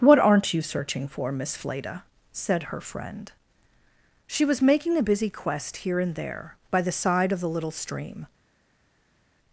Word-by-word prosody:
"What 290 +4 +11
aren't 205 -4 +6
you 165 -2 0
searching 140 -3 -4
for, 135 -2 -5
Miss 135 +1 -3
Fleda?" - - -7 0.3
said - - -1
her - - -8
friend. - - -10 0.9
She 300 - +1
was 290 -3 +2
making 295 +5 +4
a 300 - +3
busy 210 -1 +1
quest 145 -6 -5
here 180 -2 -2
and 180 -2 -1
there - - -8 0.2
by 185 - +4
the 180 0 -2
side 185 +2 +2
of 185 - -3
the 175 - -2
little 160 -1 -3
stream. 155 - -8
180 Hz, 165 wpm, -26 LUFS, 160-220 Hz, 0.9 s, What